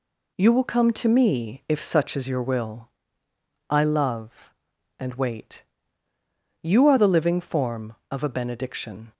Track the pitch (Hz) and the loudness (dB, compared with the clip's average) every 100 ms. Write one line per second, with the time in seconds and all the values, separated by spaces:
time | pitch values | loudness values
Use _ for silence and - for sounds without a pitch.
0 | _ _ _ - 202 240 254 240 240 220 | _ _ _ 2 4 4 0 2 2 2
1 | 226 240 240 127 113 127 - 151 - 160 | 2 4 4 2 -4 -10 -4 -4 0 0
2 | 143 143 127 127 123 127 110 113 113 _ | 0 -6 -4 -4 -2 -2 -4 -10 -16 _
3 | _ _ _ _ _ _ _ 147 151 151 | _ _ _ _ _ _ _ 2 2 2
4 | 139 117 110 - - _ _ _ _ _ | 0 -4 -10 -20 -20 _ _ _ _ _
5 | 127 127 127 113 - - _ _ _ _ | -8 -4 -4 -4 -14 -20 _ _ _ _
6 | _ _ _ _ _ _ 165 208 294 262 | _ _ _ _ _ _ 0 4 6 6
7 | 202 175 165 175 - 156 123 117 110 - | 4 4 2 -2 -2 -2 -2 -4 -10 -16
8 | _ 135 143 123 120 117 127 - - 101 | _ -6 -4 -4 -6 -6 -8 -8 -12 -12
9 | 113 | -16